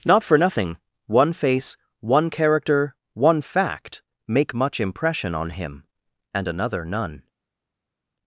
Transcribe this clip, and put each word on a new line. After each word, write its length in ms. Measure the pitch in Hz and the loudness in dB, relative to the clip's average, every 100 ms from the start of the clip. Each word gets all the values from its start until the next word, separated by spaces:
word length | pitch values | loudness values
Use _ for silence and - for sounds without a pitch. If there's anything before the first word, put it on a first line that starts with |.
Not 180 | - 208 | 4 2
for 140 | - 151 | 6 4
nothing 420 | 180 - 90 82 _ _ - | 4 0 -2 -6 _ _ 0
one 260 | 113 165 | 2 4
face, 440 | - 139 131 - - _ _ | 2 0 0 -2 -8 _ _
one 300 | 107 139 165 | 2 2 2
character, 640 | - 156 156 - 143 143 _ _ | 0 2 2 2 0 0 _ _
one 260 | - 143 160 | 2 2 2
fact, 640 | - 185 170 76 - - _ _ - | 0 -2 -2 -4 -12 -20 _ _ 0
make 260 | 117 147 | 0 0
much 260 | 120 135 - | 0 -2 0
impression 560 | 98 - 160 160 95 | -4 -2 -4 -2 -4
on 160 | 80 82 | -4 -6
him, 340 | 80 78 71 _ _ _ _ _ | -6 -10 -10 _ _ _ _ _
and 140 | 101 87 | -4 -4
another 380 | 85 - 95 | -4 -4 -4
none. 380 | 82 104 95 71 _ _ _ _ _ _ _ _ _ _ | -6 -6 -6 -10 _ _ _ _ _ _ _ _ _ _